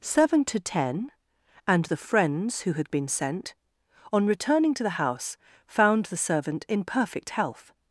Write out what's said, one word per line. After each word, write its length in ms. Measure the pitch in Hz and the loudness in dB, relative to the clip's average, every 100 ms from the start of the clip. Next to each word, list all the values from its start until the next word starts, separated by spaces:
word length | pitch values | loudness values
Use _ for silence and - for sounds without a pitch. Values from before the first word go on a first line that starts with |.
Seven 420 | - - 311 320 | 0 2 4 4
to 140 | 277 214 | 2 -4
ten 520 | - 175 131 151 262 _ _ _ _ - - | -4 -2 -2 -2 -8 _ _ _ _ -6 2
And 180 | 175 | 2
the 140 | 160 156 | 2 -4
friends 640 | - 220 165 147 220 - | 0 2 2 0 -4 -4
who 140 | 190 | -4
had 140 | 147 147 | -4 -4
been 200 | 147 139 | -4 -4
sent, 460 | - 139 175 - _ _ _ _ _ - | -4 -4 -6 -10 _ _ _ _ _ -2
on 140 | 208 202 | 2 2
returning 480 | 208 - 311 320 | 0 2 2 2
to 80 | 269 | 0
the 180 | 220 170 | -2 -2
house, 380 | 139 123 - - _ _ _ | -2 -2 -10 -14 _ _ _
found 380 | - 208 220 | 4 4 4
the 140 | - 175 | -2 -6
servant 480 | - 156 151 156 - | 0 0 0 -6 -2
in 160 | 208 | -4
perfect 460 | 180 262 226 - - | -2 -2 -2 -6 -8
health. 420 | - 160 - - _ _ | -4 -4 -6 -20 _ _